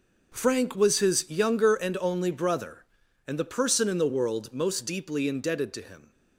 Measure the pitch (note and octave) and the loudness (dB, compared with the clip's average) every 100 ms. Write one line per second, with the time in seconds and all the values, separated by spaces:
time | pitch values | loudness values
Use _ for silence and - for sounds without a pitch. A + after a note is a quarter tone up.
0 | _ _ _ - B3 C4 B3 F#3+ G#3 G3+ | _ _ _ 0 2 2 0 4 4 4
1 | G3 F3 - D#3 A3 A3+ A3 G#3+ F#3 F#3 | 2 2 -2 0 0 4 4 4 0 -2
2 | F3+ F3+ F3+ C#3+ F3 E3 F2 D2 _ _ | -2 0 -2 0 0 0 -4 -14 _ _
3 | _ _ - D3 D#3+ - C4 - G#3+ F3+ | _ _ -8 -4 -4 0 2 2 2 2
4 | D3+ C3 A#2+ A2+ G#2+ B2+ F3 F#3 A#2+ F#3 | 0 2 0 -2 -6 -4 -2 -2 -6 -8
5 | - D3 C#3 C#3 D3+ E3 A#2+ A2 F#2 E2+ | -4 -2 -2 -2 -4 -2 -4 -6 -14 -20
6 | D2 _ _ | -20 _ _